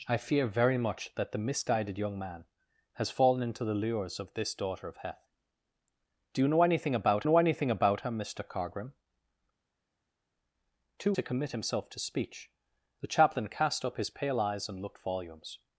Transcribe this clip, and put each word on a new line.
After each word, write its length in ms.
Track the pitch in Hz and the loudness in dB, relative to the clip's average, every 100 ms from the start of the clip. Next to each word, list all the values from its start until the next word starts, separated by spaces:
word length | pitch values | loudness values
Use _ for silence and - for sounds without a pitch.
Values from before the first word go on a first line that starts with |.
| - | -2
'I 100 | 117 | -2
fear 300 | - 143 123 | 2 2 2
very 300 | 104 123 127 | 4 4 4
much 360 | 117 95 - | 0 -2 -8
that 160 | - 101 | -4 -2
the 60 | 107 | -2
misguided 600 | 110 143 - 113 101 98 | -2 -2 0 0 0 -2
young 200 | 104 98 | -4 -4
man 280 | 95 85 - _ _ _ _ | -8 -10 -16 _ _ _ _
has 180 | - 110 | -4 -4
fallen 320 | - 131 127 | 4 4 4
into 200 | 117 113 | -2 -2
the 120 | 110 | -2
lures 440 | 104 113 113 92 - | 0 0 -2 -4 -8
of 140 | 95 | -8
this 220 | - 107 | -4 -6
daughter 320 | - 98 92 87 | -4 -4 -4 -8
of 100 | - | -10
Heth. 320 | 90 - _ _ _ _ _ _ _ _ _ _ _ | -10 -10 _ _ _ _ _ _ _ _ _ _ _
Do 80 | - | 0
you 60 | 135 | 4
know 160 | 160 | 6
anything 320 | 175 165 151 | 6 4 2
about 300 | 123 107 104 | 2 2 2
know 160 | 151 165 | 6 6
anything 320 | 170 - 135 | 6 2 0
about 300 | 104 104 101 | 4 2 2
her, 100 | 123 | -2
Mister 320 | 113 104 - | -4 -6 -8
Cargrim?' 500 | - 98 87 98 123 _ _ _ _ _ _ _ _ _ _ _ _ _ _ _ _ _ _ _ _ _ | -6 -4 -4 -6 -10 _ _ _ _ _ _ _ _ _ _ _ _ _ _ _ _ _ _ _ _ _
Too 160 | 208 | 0
to 80 | 196 | 0
commit 300 | - 131 143 | -2 -2 -2
himself 380 | 117 - 110 - | -4 -2 -4 -4
to 80 | - | -12
speech, 540 | - 143 - - - _ _ _ _ _ | -6 -4 -4 -8 -20 _ _ _ _ _
the 80 | - | -4
chaplain 400 | - 156 - 107 | 4 4 4 -6
cast 360 | - 151 - | -2 -2 0
up 120 | 127 - | -4 -4
his 140 | 107 | -6
pale 300 | - 139 127 | -4 -2 0
eyes 280 | 104 104 - | 0 -2 -6
and 120 | 95 | -8
looked 180 | 98 - | -8 -8
volumes. 600 | 95 92 87 80 - - _ | -6 -4 -6 -12 -16 -16 _